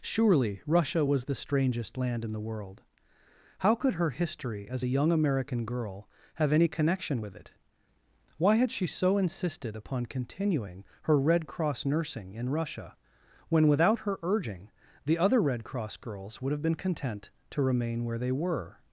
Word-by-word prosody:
Surely, 150 - +3
Russia 160 0 +3
was 140 -3 +1
the 140 - -1
strangest 130 -5 -1
land 120 -2 -1
in 110 - -4
the 110 - -4
world. 105 -3 -8 0.8
How 215 +4 +5
could 260 +1 +1
her 170 -2 +1
history 125 -8 -4
as 130 0 -2
a - - +1
young 140 +6 +3
American 135 -6 +1
girl 105 -4 -6 0.3
have 150 -2 +2
any 165 +2 +6
connection 160 - 0
with 105 -3 -9
it? - - -18 0.8
Why 195 +8 +5
had 245 0 +3
she 180 - -1
so 185 +4 +2
insisted 160 - -2
upon 120 +3 -4
continuing 125 - -3 0.2
her 155 -2 +4
Red 160 +4 +3
Cross 150 -3 -2
nursing 140 - -2
in 120 +3 -4
Russia, 160 +2 -4 0.5
when 160 -2 +5
without 170 +10 +5
her 200 -2 -2
urging 115 - -2 0.4
the 160 +3 +3
other 200 +8 +5
Red 130 - +1
Cross 115 -2 -6
girls 105 +1 -10
would 135 - -1
have 145 0 -2
been 165 0 +2
content 135 - -4 0.2
to 145 - -1
remain 120 -3 0
where 115 0 -3
they 125 +2 -1
were? 140 - -2
140 Hz, 170 wpm, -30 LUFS, 115-165 Hz, 0.8 s, any